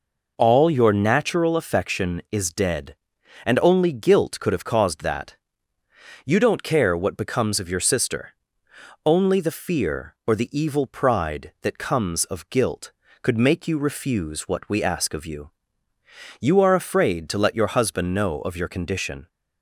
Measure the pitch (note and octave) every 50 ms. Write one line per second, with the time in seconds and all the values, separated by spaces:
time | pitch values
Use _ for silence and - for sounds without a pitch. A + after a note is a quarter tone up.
0 | _ _ _ _ _ _ _ - A#2+ A2+ A#2+ C3+ D#3 E3+ D#3+ B2 A#2 A2 G2+ G2+
1 | G2+ G#2+ A#2+ D3 - - - F3 E3+ E3 E3 E3 - - - G2 F2+ - - -
2 | G2 F2+ F2 E2+ - _ - G#2+ F#2 - _ - G2 F2+ E2+ D2 C#2+ - - _
3 | _ _ _ _ _ _ - - - - B2 B2 - F3 F#3 F#3 F3+ F3 C#3+ A2+
4 | - F3 G3+ E3+ F#2 - - - - A2 F#2 F2 - - B2 A2+ G#2 F2+ D#2+ _
5 | - E2 D2 C#2+ - - _ _ _ _ _ _ _ _ _ _ _ _ _ _
6 | - - - - _ B2+ D#3+ G#3+ B3 A#3 F#3 C#3 - - D#3+ D#3 A#2+ F#2 F2 E2+
7 | F2+ G2 - - G#2+ - - B2+ A2 G#2+ G2+ - F#2+ E2+ F#2 F2+ - - C#3+ A#2+
8 | - - - - - - _ _ _ _ _ _ _ _ _ - - - - _
9 | _ D#3 D#3+ F3+ G3 F#3+ F#3+ G3 D#3 D#3+ - - - - F3+ D3 G2+ D#2 C#2 C2
10 | B1 - _ _ _ - A2+ G2 B2 - - C#3+ D#3 D#3 B2+ D3 C3+ - - -
11 | - C3 A#2 F#2+ E2 D#2 D2+ C#2+ - - _ _ - G#2 _ - - - D3+ B2+
12 | G#2+ F2 E2+ E2 - - G2 F2+ - _ - C3 A#2+ E2+ - _ - - _ _
13 | _ _ _ _ - - A#2+ A2+ A#2+ C3+ E3 F3 - - D#3+ D3 C#3 C#3+ - -
14 | - C#3+ B2 G2+ E2 D2+ D2+ D2+ - - F#2 - - _ G2+ G#2 D2+ F#2 F2 -
15 | - - - D#2 D2 E2+ D2+ D2 D2 D2 _ _ _ _ _ _ _ _ _ _
16 | _ _ - - - - - _ - C3 F3+ G3 F#3+ F#3+ F#3 F3+ - - - G3
17 | F3 A#2 F2 E2 E2 - - G2+ G#2 - - A2 G#2+ G2 - B2+ A#2 G2+ _ -
18 | F2+ F2+ F2+ G2+ G#2 F#2 D2+ C2+ - F#2 E2+ F2 F2+ - - F#2+ F2 D#2 G2 F#2+
19 | - - C#2+ C#2 C#2 _ _ _ _ _ _ _